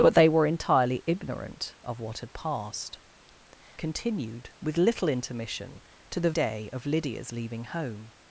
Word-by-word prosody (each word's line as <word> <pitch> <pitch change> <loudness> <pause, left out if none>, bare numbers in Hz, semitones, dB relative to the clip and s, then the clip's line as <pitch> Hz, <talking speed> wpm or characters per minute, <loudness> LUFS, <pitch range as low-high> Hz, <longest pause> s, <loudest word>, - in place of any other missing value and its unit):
But - - +9
they 160 0 +11
were 160 -1 +6
entirely 130 -6 +4
ignorant 170 +3 -3
of 120 -1 -6
what 110 -1 -6
had - - -12
passed; - - -5 0.8
continued, 155 - -4
with 155 +1 -3
little 185 +1 +4
intermission, 125 -5 -3 0.3
to - - -3
the 170 -1 +3
day 110 -10 -1
of 130 +1 -7
Lydia's 145 -6 -1
leaving 115 0 -6
home. 115 -8 -6
130 Hz, 145 wpm, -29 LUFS, 115-160 Hz, 0.8 s, they